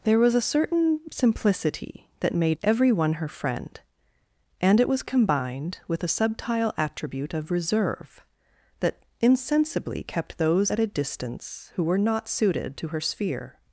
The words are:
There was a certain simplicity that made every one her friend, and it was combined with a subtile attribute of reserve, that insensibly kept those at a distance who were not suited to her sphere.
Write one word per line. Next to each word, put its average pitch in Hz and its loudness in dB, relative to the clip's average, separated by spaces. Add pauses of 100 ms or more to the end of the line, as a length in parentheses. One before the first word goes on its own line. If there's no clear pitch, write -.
There 220 4
was 233 6
a 240 4
certain 320 2 (100)
simplicity - 0 (120)
that - 0
made 165 2
every 233 4
one 160 2
her 156 -4
friend, - -6 (800)
and 196 4
it 247 2
was 262 -2
combined 147 0
with 170 -2
a 175 -2
subtile 226 -2
attribute 143 -4
of 156 -4
reserve, 175 -2 (560)
that - 0 (220)
insensibly 262 2
kept - -6
those 170 2
at 208 -2
a 226 0
distance - -8
who 180 -2
were 175 2
not 220 0
suited 160 0
to 160 -8
her 156 -4
sphere. 139 -6 (140)